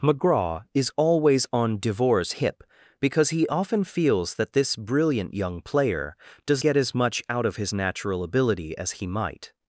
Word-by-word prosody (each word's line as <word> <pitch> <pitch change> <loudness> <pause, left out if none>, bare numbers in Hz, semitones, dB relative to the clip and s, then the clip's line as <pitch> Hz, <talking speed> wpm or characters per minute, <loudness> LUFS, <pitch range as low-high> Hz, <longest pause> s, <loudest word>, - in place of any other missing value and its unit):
McGraw 140 - +2
is 135 -3 +1
always 150 -4 +4
on 115 -3 +1
Devore's 115 +5 +1
hip - - -3 0.4
because 145 +3 +3
he 160 0 +1
often 200 +3 0
feels 140 - 0
that 110 - -3
this 140 -3 +2
brilliant 120 - 0
young 90 -3 -4
player 140 +5 -1 0.3
does 145 -3 +1
get 145 +1 +2
as 130 -4 +2
much 125 -2 0
out 120 -1 0
of - - -4
his 105 -2 -3
natural 95 -1 -3
ability 90 -4 -1
as 90 +1 -3
he 95 - -8
might. 100 -1 -6
120 Hz, 165 wpm, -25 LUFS, 100-145 Hz, 0.4 s, always